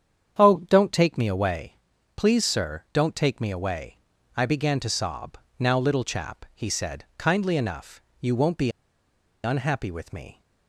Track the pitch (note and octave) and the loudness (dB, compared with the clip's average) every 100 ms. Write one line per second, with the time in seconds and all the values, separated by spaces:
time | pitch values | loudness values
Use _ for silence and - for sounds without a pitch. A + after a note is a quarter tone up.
0 | _ _ _ - G3+ F3 F3 F#3+ G3+ - | _ _ _ 6 6 6 6 4 6 2
1 | E3+ - A2 F#2+ G2 E2+ - _ _ _ | 2 2 -2 0 0 -2 -10 _ _ _
2 | _ - G#3 A#3 - A2+ D#2+ D2+ _ D3+ | _ 0 2 2 0 -2 -4 -8 _ 0
3 | D#3 - C#3+ - A2 F#2 F#2+ E2+ B1+ _ | 0 0 -2 0 -6 -4 -4 -6 -10 _
4 | _ _ _ - B2 D3 D3 C#3 A2+ - | _ _ _ -4 -2 0 0 -2 -2 -4
5 | F2 A#2 B2+ - _ _ B2+ B2+ C3+ C#3 | -4 -6 -14 -18 _ _ 0 2 2 0
6 | A#2+ G2 D#2 - - _ G#2+ - F2 C#2+ | -2 -6 -8 -14 -20 _ -6 -4 -6 -10
7 | - - D#3+ F#3+ F#3+ E3 A2 D2 - - | -16 -4 -2 0 0 -2 -2 -6 -14 -20
8 | _ _ B2 A#2+ C#3+ E3 C3 - _ _ | _ _ -2 0 0 0 -4 -4 _ _
9 | _ _ _ _ A2+ C#3 C#3 C3+ G#2 E2 | _ _ _ _ -4 -2 -2 -4 -6 -8
10 | - G2 - - _ _ | -10 -14 -14 -20 _ _